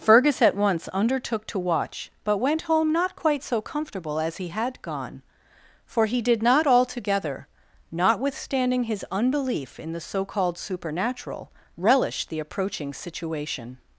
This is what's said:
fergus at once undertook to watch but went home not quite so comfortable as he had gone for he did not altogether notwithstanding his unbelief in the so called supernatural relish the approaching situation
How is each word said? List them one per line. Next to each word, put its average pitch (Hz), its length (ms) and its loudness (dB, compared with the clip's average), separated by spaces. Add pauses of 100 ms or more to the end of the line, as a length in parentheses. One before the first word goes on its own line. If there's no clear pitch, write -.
fergus 247 400 6
at 220 140 6
once 196 320 0
undertook 226 580 -2
to - 140 -4
watch 170 520 -2 (120)
but 208 160 0
went 294 240 0
home 320 280 2
not 339 240 0
quite 294 280 0
so 226 180 -2
comfortable 180 580 -4
as 160 200 -2
he 180 100 -6
had 220 320 -4
gone 135 420 -8 (640)
for 220 200 2
he 233 160 -2
did 226 200 2
not 262 240 4
altogether 202 840 0 (440)
notwithstanding 247 920 0
his 214 280 -4
unbelief 247 680 0
in 160 140 -6
the 165 80 -4
so 196 240 -4
called 185 340 0
supernatural 175 920 -6 (240)
relish 185 480 2
the 156 160 -4
approaching 151 540 -4
situation 151 840 -8 (220)